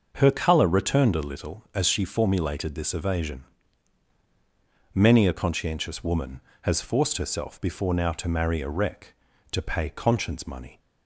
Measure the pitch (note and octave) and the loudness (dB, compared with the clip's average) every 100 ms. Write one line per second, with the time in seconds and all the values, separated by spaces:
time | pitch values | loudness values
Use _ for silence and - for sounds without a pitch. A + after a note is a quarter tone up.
0 | _ - C#3 C3+ - F3 F#2 F#2 G#2 C#3 | _ 2 2 4 4 6 6 4 2 2
1 | B2+ E2 D2 C#2 D2+ G2 _ G2 F#2 - | 2 2 -4 -8 -10 -14 _ -4 -2 -2
2 | F#2+ - G#2+ F#2+ D2+ D2 D#2+ D2 D2+ E2+ | -2 0 0 2 0 -4 -6 -6 -6 -4
3 | F#2+ F#2 D#2 C#2 C2+ _ _ _ _ _ | -2 -2 -4 -8 -16 _ _ _ _ _
4 | _ _ _ _ _ _ _ _ _ G2 | _ _ _ _ _ _ _ _ _ 4
5 | A2 A#2+ G2 - F2+ - E2 D#2 - - | 6 8 6 2 -4 -4 -6 -6 -8 -6
6 | E2 E2 C2 C2 _ _ - E2+ - B2 | -2 -2 -2 -12 _ _ -2 -2 -2 -2
7 | D3 - D2 - C#2+ - F#2 - F#2 F2+ | 0 -2 -6 -6 -8 -6 -6 -2 0 0
8 | F2 D#2+ E2+ E2 E2 D#2+ C#2 D#2 G2 - | 0 -2 -2 0 0 -2 -4 -2 -2 -4
9 | - _ _ _ _ - - - D2+ - | -20 _ _ _ _ -6 -4 -4 -4 0
10 | A#2 A#2 - C#2+ - C2 B1 - _ _ | 0 0 -2 -8 -8 -10 -12 -20 _ _